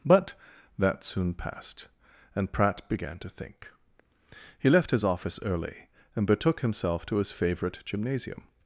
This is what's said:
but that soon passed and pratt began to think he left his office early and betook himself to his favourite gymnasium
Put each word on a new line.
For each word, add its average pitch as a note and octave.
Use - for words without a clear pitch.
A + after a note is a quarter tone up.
but F#3+
that -
soon F2+
passed -
and G2
pratt -
began F2
to -
think -
he C3+
left E3
his A2
office F2+
early E2+
and G#2
betook G#2+
himself F#2
to G#2+
his G2+
favourite -
gymnasium A#2